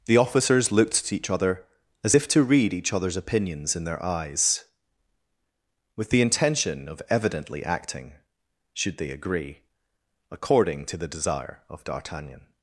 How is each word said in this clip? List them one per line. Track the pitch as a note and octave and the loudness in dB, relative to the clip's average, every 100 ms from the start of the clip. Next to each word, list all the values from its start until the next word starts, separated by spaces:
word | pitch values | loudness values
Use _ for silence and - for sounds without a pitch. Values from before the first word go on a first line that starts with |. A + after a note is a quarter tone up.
The | - A#2 | 6 6
officers | B2 C3+ - B2+ A#2 | 6 2 4 2 4
looked | G#2 A2 - | 4 4 2
at | - | -4
each | G2 - | -6 -2
other | F#2 F#2+ F#2 - _ _ _ | 0 0 -2 -10 _ _ _
as | A2 | 4
if | C#3 C#3+ | 4 6
to | D#3+ | 2
read | B2+ C#3+ G#2 | 6 4 4
each | F2+ F2 | -2 -4
other's | G2+ F#2 F2+ | -2 -2 -4
opinions | - A2+ F#2+ D2+ D2 | -2 -2 -2 -6 -6
in | F2 | -6
their | E2 E2 | -6 -6
eyes, | F2+ E2+ D2+ C#2+ - - - _ _ _ _ _ _ _ _ _ _ _ _ - | -4 -4 -6 -2 -2 -2 -8 _ _ _ _ _ _ _ _ _ _ _ _ -10
with | A2 | 0
the | B2 | 2
intention | A#2 - D3+ D3+ G2 C#2 C#2 | 2 2 0 0 -4 -6 -10
of | D#2+ - | -14 -2
evidently | A#2 G#2+ D#2+ C#2+ D2 | 0 0 -4 -8 -8
acting, | D#2+ F2 - C2+ C2 D2 _ _ _ _ _ | -6 -6 -6 -14 -16 -20 _ _ _ _ _
should | - G2+ D#2 | -8 -8 -6
they | D2+ | -10
agree, | C#2 F#2 F2+ C#2+ - _ _ _ _ _ _ _ | -8 -4 -4 -6 -16 _ _ _ _ _ _ _
according | F2 - C3+ F2+ C#2+ | -14 2 4 4 -2
to | C#2 E2+ | -8 -8
the | D#2+ | -8
desire | D#2 F2 C#2+ B1+ - _ | -6 -4 -4 -6 -16 _
of | - | -14
D'Artagnan. | - C2+ - D#2+ C#2+ B1 C2+ _ | -10 -10 -8 -12 -12 -18 _ _